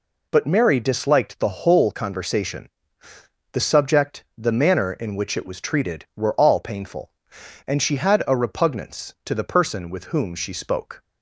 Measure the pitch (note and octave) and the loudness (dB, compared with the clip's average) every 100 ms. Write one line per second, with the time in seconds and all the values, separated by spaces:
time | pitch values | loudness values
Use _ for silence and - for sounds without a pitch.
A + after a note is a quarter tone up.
0 | _ _ _ D#3 D3 F#3+ A#3+ C3 A#2 B2 | _ _ _ 0 2 2 4 2 0 -2
1 | - C#3+ A#2 - G#2+ F#2 E3+ F3 A2+ - | 2 2 2 -4 -4 0 4 4 4 -2
2 | G2+ F#2 - A2+ F#2+ - - _ _ _ | -6 -6 -2 -4 -4 -8 -14 _ _ _
3 | - - _ _ _ C3 - D3+ C3+ D3+ | -20 -20 _ _ _ -4 2 2 4 2
4 | C#3+ - _ - A2+ A2+ D#3 E3 F#2 - | 2 -8 _ -4 0 2 2 2 0 -4
5 | A2+ G2 G#2 - - F2+ - D3+ F#2+ D#2+ | -6 -4 -4 -4 -6 -12 -4 -2 -2 -6
6 | - - G#2+ - D3 F#2+ - G2+ F#2+ - | -12 -4 -2 4 4 2 -2 -8 -8 -12
7 | - _ _ - - - - C#3+ - C#3 | -14 _ _ -20 -20 -16 -4 -2 0 0
8 | E3 G#3 - B2+ A#2 - E3 B2 - - | 2 2 2 0 -2 0 0 0 -10 -14
9 | - _ - A2 - F3+ E3 G2+ E2+ F2+ | -16 _ -4 -4 0 0 0 -4 -8 -10
10 | - D#3+ G2+ E2+ - F#2 - E2 - - | -4 -4 -4 -6 -8 -10 -4 -4 -4 -20
11 | _ _ | _ _